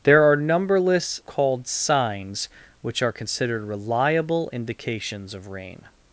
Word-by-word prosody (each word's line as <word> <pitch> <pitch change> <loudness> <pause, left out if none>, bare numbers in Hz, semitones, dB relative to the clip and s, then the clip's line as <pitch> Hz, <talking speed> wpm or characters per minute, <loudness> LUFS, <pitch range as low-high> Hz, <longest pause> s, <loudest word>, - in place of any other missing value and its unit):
There 150 +2 +9
are 145 - +7
numberless 180 +4 +2
called 130 -3 -1
signs, 105 -10 0 0.3
which - - -3
are - - +1
considered 115 0 -3
reliable 140 +11 0
indications 110 -4 -7
of 95 +1 -15
rain. 95 -1 -13
125 Hz, 120 wpm, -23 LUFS, 105-155 Hz, 0.3 s, There